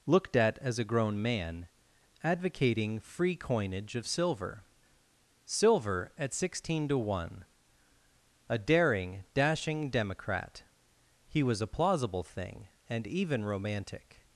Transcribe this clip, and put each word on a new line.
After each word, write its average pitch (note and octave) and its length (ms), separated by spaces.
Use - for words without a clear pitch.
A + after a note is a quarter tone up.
Looked F3+ 280
at A2 240
as A#2+ 200
a A#2+ 40
grown G#2+ 380
man, F2 460
advocating B2+ 760
free F3 360
coinage G2+ 600
of A#2 120
silver A#2+ 560
silver A2+ 720
at C#3 160
sixteen D#3+ 540
to C#3 100
one G2 480
a A#2+ 80
daring G#2 680
dashing D3+ 560
Democrat, G2+ 720
he D3+ 160
was A#2 180
a A2 60
plausible B2+ 560
thing G2 460
and A2+ 160
even D3 400
romantic. G#2 800